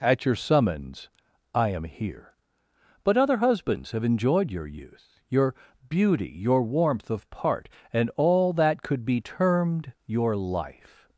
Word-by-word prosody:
At 125 +3 +3
your 130 - +4
summons 80 - 0 0.4
I 115 -2 +3
am 90 -5 -5
here. 80 -4 -9 0.7
But 200 +4 +3
other 270 0 +4
husbands 235 -4 0
have 115 -1 -4
enjoyed 125 - +2
your 85 -4 -7
youth, 75 0 -17
your 135 0 +3 0.4
beauty, 185 - +1
your 125 +8 +2
warmth 135 -2 0
of 110 -3 -5
part - - -3 0.2
and 115 0 +2
all 180 +4 +4
that 155 -2 +2
could 135 -6 -4
be 125 -1 0
termed 170 -4 0
your 115 -1 0
life. 90 -6 -7
130 Hz, 145 wpm, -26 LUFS, 110-170 Hz, 0.7 s, your